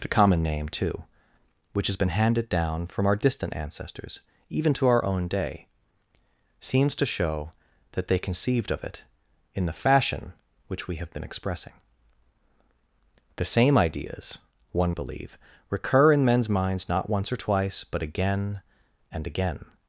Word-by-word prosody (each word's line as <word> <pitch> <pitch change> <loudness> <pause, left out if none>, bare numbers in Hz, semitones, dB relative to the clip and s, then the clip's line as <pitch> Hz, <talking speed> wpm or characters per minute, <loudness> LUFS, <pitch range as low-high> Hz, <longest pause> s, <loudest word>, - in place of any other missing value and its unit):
The - - -5
common 100 -6 +5
name, 75 -2 -2
too, - - -3 0.7
which 100 - +1
has 100 - +3
been 95 -1 0
handed 115 +5 +1
down 85 -1 -1
from 100 +2 -2
our 100 +1 +4
distant 130 +6 +1
ancestors 75 -1 -6 0.3
even 155 -1 +1
to 135 -1 +1
our 120 -1 +4
own 95 -2 -1
day, - - -4 0.9
seems 135 +2 +3
to 145 - +1
show 80 - -3 0.4
that - - -4
they 95 - +2
conceived 105 +6 +2
of - - -4
it - - -10 0.5
in 95 -3 -2
the 85 - -7
fashion 135 -1 +3 0.3
which - - -7
we 90 - -5
have 85 0 -10
been - - -8
expressing. - - -5 1.6
The - - -2
same 130 +4 +7
ideas, 85 -8 -1 0.3
one 90 0 +1
believe, 85 - -8 0.3
recur 145 +4 +5
in 140 -2 +4
men's 120 -2 +4
minds 95 -2 +1
not 95 +3 -1
once 105 +2 -1
or - - 0
twice 95 -3 0
but - - -5
again 100 +4 -2 0.5
and 80 - -7
again. 90 -5 -3
100 Hz, 155 wpm, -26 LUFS, 85-120 Hz, 1.6 s, same